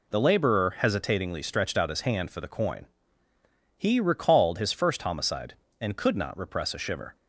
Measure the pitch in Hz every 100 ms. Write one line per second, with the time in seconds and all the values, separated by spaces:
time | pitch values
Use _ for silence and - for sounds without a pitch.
0 | _ 104 139 202 143 104 92 - 117 101
1 | - 104 90 82 - 110 95 104 82 73
2 | 131 101 85 - - - 104 55 - _
3 | _ _ _ _ _ _ _ _ 196 247
4 | 180 165 - 156 85 87 104 - - -
5 | 92 80 - 69 62 - _ _ 107 104
6 | 254 180 73 - 92 90 73 80 - 78
7 | - _